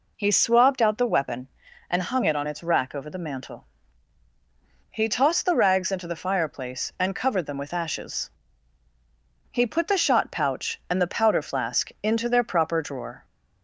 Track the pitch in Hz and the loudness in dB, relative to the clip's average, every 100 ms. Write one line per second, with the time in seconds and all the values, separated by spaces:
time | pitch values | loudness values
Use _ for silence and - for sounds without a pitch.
0 | _ - 208 196 - 233 254 254 220 214 | _ -4 0 0 4 6 6 4 0 2
1 | 247 165 139 123 131 _ - - _ 185 | 2 2 0 -6 -8 _ -20 -20 _ -2
2 | 175 254 190 147 147 147 170 156 127 143 | 0 2 2 0 -2 -4 0 2 2 -6
3 | 147 185 160 135 - 120 _ _ _ _ | -6 -6 -4 -6 -6 -14 _ _ _ _
4 | _ _ _ _ _ _ _ _ _ - | _ _ _ _ _ _ _ _ _ -2
5 | 220 226 285 339 - 302 196 190 180 185 | -2 2 2 2 0 4 4 4 0 -4
6 | 170 165 185 190 156 - 127 127 - - | -4 -4 -2 0 -2 -4 -8 -6 -10 -4
7 | 190 185 262 208 151 139 143 175 160 - | -4 0 0 0 -2 -6 -4 -4 -4 -6
8 | 78 - - _ _ _ _ _ _ _ | -8 -8 -10 _ _ _ _ _ _ _
9 | _ _ _ _ _ - 240 320 339 392 | _ _ _ _ _ -2 0 0 0 0
10 | - 233 - - 147 131 - - _ 185 | 2 2 0 -2 -2 -2 -8 -10 _ -2
11 | 180 - 220 180 - 135 117 123 - - | 0 2 2 2 0 -4 -2 -4 -6 -4
12 | 214 220 233 240 233 175 160 165 147 135 | -2 0 2 0 2 0 2 -2 -2 -6
13 | 120 123 _ _ _ _ | -8 -12 _ _ _ _